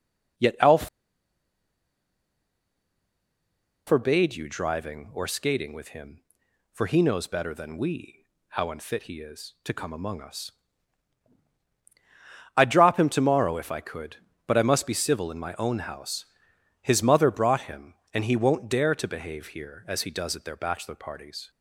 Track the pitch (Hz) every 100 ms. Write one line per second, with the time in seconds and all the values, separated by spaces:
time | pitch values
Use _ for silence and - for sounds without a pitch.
0 | _ _ _ _ 117 - 139 156 - _
1 | _ _ _ _ _ _ _ _ _ _
2 | _ _ _ _ _ _ _ _ _ _
3 | _ _ _ _ _ _ _ _ - 147
4 | 127 160 170 117 76 - 85 80 76 76
5 | 73 92 90 - 143 135 76 76 73 80
6 | 71 78 _ _ _ _ _ - 104 160
7 | 165 95 - 90 82 78 78 80 151 170
8 | - _ _ _ _ - 85 78 - 117
9 | - 82 76 73 - _ - - 85 80
10 | 101 90 69 - - _ _ _ _ _
11 | _ _ _ _ _ _ _ _ _ _
12 | _ - - - - - 131 165 175 175
13 | 156 - 135 139 98 82 - 76 - 82
14 | 76 - _ _ - 117 113 139 - 117
15 | - 127 85 82 82 90 117 117 80 71
16 | 69 - - _ _ _ _ _ - 117
17 | 120 151 151 107 113 131 - 73 73 _
18 | _ 110 110 120 123 156 110 123 151 151
19 | 90 85 82 76 - 80 73 73 - 92
20 | 98 85 85 80 - 76 85 87 - 76
21 | - 71 73 - - _